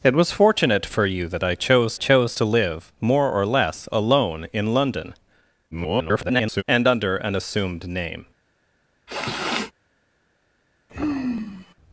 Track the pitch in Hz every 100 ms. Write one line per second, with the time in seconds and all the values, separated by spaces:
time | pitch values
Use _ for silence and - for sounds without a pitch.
0 | 135 139 170 - 208 214 165 101 - -
1 | 98 92 85 90 90 90 - 127 113 -
2 | - 135 120 - 107 117 95 80 - _
3 | 110 143 139 98 101 131 - - - 110
4 | 110 139 104 80 82 107 107 123 139 92
5 | - - _ _ _ _ _ 82 85 107
6 | 80 104 - 123 110 - - 123 123 120
7 | 104 95 104 98 - 104 95 87 87 90
8 | 85 82 - _ _ _ _ _ _ _
9 | - - - - - - - _ _ _
10 | _ _ _ _ _ _ _ _ _ -
11 | 302 277 254 226 214 190 185 _ _